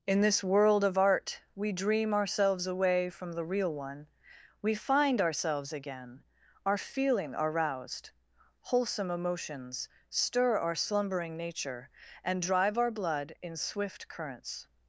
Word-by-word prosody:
"In 195 +1 +4
this 210 -1 +5
world 205 +2 +6
of 195 -1 +2
art 190 0 +3
we 210 +1 -2
dream 215 +3 +1
ourselves 195 -2 +2
away 180 -1 +2
from 175 -1 -9
the 165 0 -3
real 185 0 0
one, 140 0 -9 0.5
we 215 +1 +1
find 270 +1 +3
ourselves 155 -4 0
again, 135 -4 -10 0.4
our 200 +1 +3
feeling 250 - 0
are 155 0 0
roused, 155 -5 -3 0.5
wholesome 230 -6 0
emotions 155 -8 -4 0.2
stir 245 -2 +3
our 170 -3 0
slumbering 190 -5 -1
nature 145 -7 -6 0.3
and 185 0 -1
drive 190 +5 +2
our 240 0 +3
blood 165 -10 -3
in 165 -2 -8
swift 205 +3 -4
currents. 140 -7 -8
185 Hz, 135 wpm, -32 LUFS, 160-205 Hz, 0.5 s, world